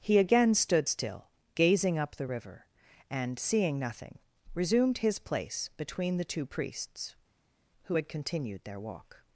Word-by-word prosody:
He 210 Hz, -1 st, +6 dB
again 225 Hz, +3 st, +6 dB
stood 170 Hz, -7 st, +4 dB
still, -, -, -2 dB, 0.3 s
gazing 175 Hz, 0 st, +5 dB
up 150 Hz, -1 st, -3 dB
the 135 Hz, -2 st, -6 dB
river, 125 Hz, -3 st, -9 dB, 0.4 s
and, 125 Hz, -2 st, -4 dB
seeing 180 Hz, -, +2 dB
nothing, 120 Hz, -4 st, -7 dB, 0.4 s
resumed 235 Hz, +9 st, +3 dB
his 220 Hz, -3 st, +1 dB
place -, -, -4 dB
between 180 Hz, +4 st, -3 dB
the 175 Hz, -, -1 dB
two 155 Hz, -2 st, -4 dB
priests, -, -, -7 dB, 0.7 s
who 180 Hz, -, -2 dB
had 155 Hz, -2 st, 0 dB
continued 145 Hz, -, -5 dB
their 100 Hz, -1 st, -10 dB
walk. 110 Hz, +2 st, -13 dB
165 Hz, 150 wpm, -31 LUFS, 135-195 Hz, 0.7 s, He